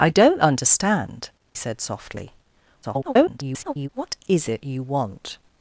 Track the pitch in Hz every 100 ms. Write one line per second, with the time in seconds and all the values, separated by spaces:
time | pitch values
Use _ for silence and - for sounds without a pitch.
0 | 156 175 247 254 156 131 - - 196 202
1 | 107 113 - _ _ - 120 107 - 101
2 | - - - _ _ _ _ _ - 131
3 | 202 240 220 - 139 131 359 254 139 254
4 | 320 - - 180 - 113 139 131 131 139
5 | 113 - - - _ _